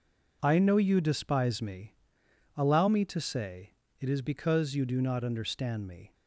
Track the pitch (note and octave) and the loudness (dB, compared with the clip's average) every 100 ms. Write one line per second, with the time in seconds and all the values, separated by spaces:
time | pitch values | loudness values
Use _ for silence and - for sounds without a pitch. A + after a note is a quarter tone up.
0 | _ _ _ _ C#3+ E3 G3 G3+ G3 F#3+ | _ _ _ _ 2 4 6 4 4 2
1 | D#3 C#3 - C#3 B2 G#2+ G#2+ F#2+ G#2+ _ | 2 -2 -2 0 0 -2 -6 -10 -16 _
2 | _ _ _ _ _ - C#3+ D3+ G3+ G#3+ | _ _ _ _ _ -2 2 4 4 2
3 | G3 E3 - B2+ G2+ F2+ G2 _ _ _ | 0 -4 -4 -4 -6 -10 -16 _ _ _
4 | C3 C#3 C3 C#3 E3 D#3+ D3+ C#3+ B2+ B2+ | -4 -4 -4 -4 0 0 0 -2 -2 0
5 | C3 B2 B2 A2+ A2 - B2+ A2+ G2 F2 | 0 -2 -2 -4 -6 -6 -4 -4 -6 -12
6 | G2 _ | -20 _